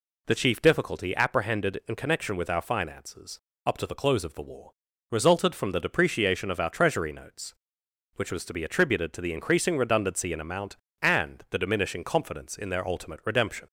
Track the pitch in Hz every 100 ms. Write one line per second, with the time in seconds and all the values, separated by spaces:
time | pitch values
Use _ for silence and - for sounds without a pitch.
0 | _ _ - 117 131 110 160 151 - -
1 | 90 98 123 127 104 107 98 95 - 113
2 | 135 160 - 92 87 85 - 113 80 71
3 | - - - - _ _ - - 98 -
4 | 139 123 85 76 69 67 - _ _ _
5 | _ 113 156 175 180 - 104 90 92 -
6 | 175 - 98 92 101 87 85 - 170 104
7 | 78 69 67 - - _ _ _ _ _
8 | _ - 98 87 - 85 78 - 170 92
9 | 82 - 87 78 - 170 - 156 117 110
10 | 95 - 90 80 80 92 101 - _ _
11 | 160 165 73 69 - 95 90 107 92 87
12 | 82 160 - 76 71 - 98 90 95 87
13 | - 78 - 113 101 - -